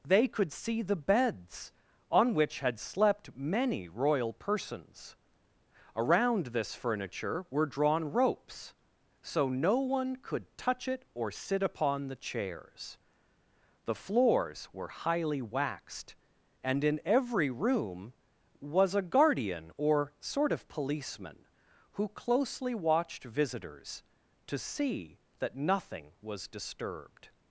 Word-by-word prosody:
They 205 +8 +6
could 200 - 0
see 230 +8 -2
the 205 -1 +1
beds 175 - +1 0.4
on 240 +1 +6
which 155 -5 +2
had 125 -5 0
slept 205 - +1
many 160 - -1
royal 120 - +1
persons. 205 0 -5 0.8
Around 235 - +4
this 115 -4 -2
furniture 110 - -3
were 155 0 +2
drawn 150 +2 +1
ropes 255 +2 0 0.5
so 140 - +1
no 165 - +3
one 260 -1 0
could 255 - -7
touch 255 +1 -1
it 260 0 -3
or 115 -2 -3
sit 195 - -3
upon 140 -7 0
the 135 - -6
chairs. 90 -9 -7 0.9
The - - 0
floors 250 - +2
were - - -7
highly 160 -5 -1
waxed, 135 +5 -4 0.5
and 130 +2 +1
in 150 0 +3
every 215 - +3
room 125 - -1 0.5
was 185 +7 +3
a 200 - +4
guardian 115 - +3
or 150 -1 +2
sort 295 +1 0
of - - -2
policeman, 145 -1 -6 0.5
who 205 +1 -1
closely 250 +3 -1
watched 165 -5 +1
visitors 135 +4 -4 0.4
to - - -3
see 240 - -4 0.2
that - - -4
nothing 140 - -2
was 105 -3 -8
disturbed. - - -9
155 Hz, 120 wpm, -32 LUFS, -, 0.9 s, They